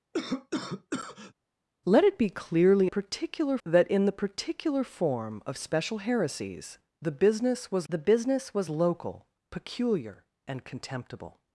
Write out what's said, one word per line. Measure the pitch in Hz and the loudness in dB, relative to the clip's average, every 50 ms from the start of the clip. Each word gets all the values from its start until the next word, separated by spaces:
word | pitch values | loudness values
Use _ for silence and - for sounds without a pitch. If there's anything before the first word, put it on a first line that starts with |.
| _ _ _ 339 - - 254 262 - _ - 277 - - - - _ _ - - - - - - 214 - _ _ _ _ _ _ _ _ _ _ _ | _ _ _ -6 -4 -4 -6 -6 -6 _ -6 -6 -6 -8 -10 -12 _ _ -8 -8 -8 -12 -16 -16 -20 -20 _ _ _ _ _ _ _ _ _ _ _
Let | 175 190 277 | 4 6 6
it | 381 403 403 | 6 6 4
be | - 233 190 | 4 0 0
clearly | - - - - 165 165 175 190 196 196 190 | 0 -8 -8 0 4 6 6 6 6 6 4
particular | 180 - 208 196 _ - - 320 - - - 320 277 269 247 _ | 2 2 -4 -4 _ -8 -8 -6 -8 -4 -4 -2 -2 -2 -4 _
that | 170 156 175 - - | 4 4 4 6 6
in | - 196 196 | 2 2 2
the | 202 | 2
particular | 196 - 208 190 _ - - - 330 - - 330 277 269 247 | 2 -2 -6 -6 _ -8 -8 -8 -8 -4 -2 -2 0 0 -2
form | - - - 180 151 127 117 110 110 110 104 - | -4 -4 -2 -2 0 0 -2 -4 -8 -10 -10 -10
of | - 135 | -10 -10
special | - - - 160 156 160 - 226 208 | -10 -6 -2 -2 -2 -2 -2 -8 -6
heresies | 196 226 247 233 180 135 - - 104 98 92 85 - - - _ _ _ _ _ | -2 -2 0 0 0 -2 -2 -6 -8 -8 -8 -10 -14 -16 -18 _ _ _ _ _
the | - 165 147 | -6 -6 0
business | 135 185 208 220 214 240 254 247 247 - - | 4 4 4 4 4 0 0 0 -2 -4 -4
was | 196 185 156 - | -4 -4 -2 -2
the | 175 165 | -6 0
business | 143 202 220 233 226 262 269 254 262 - - | 4 4 4 4 4 0 0 0 -2 -4 -4
was | 208 190 | -4 -4
local, | 156 151 151 170 175 170 - - 104 87 - _ _ _ _ _ _ | -2 0 2 2 2 2 -2 -6 -10 -10 -10 _ _ _ _ _ _
peculiar | - 175 _ - - - 247 240 214 165 113 107 95 - _ _ _ _ _ | -12 -12 _ -10 -6 -2 0 0 0 0 -2 -8 -14 -16 _ _ _ _ _
and | - 135 127 | -8 -8 -8
contemptible. | _ - - 127 - - 135 127 120 _ - 104 87 80 _ _ _ _ | _ -10 -12 -12 -10 -8 -8 -8 -8 _ -14 -12 -12 -16 _ _ _ _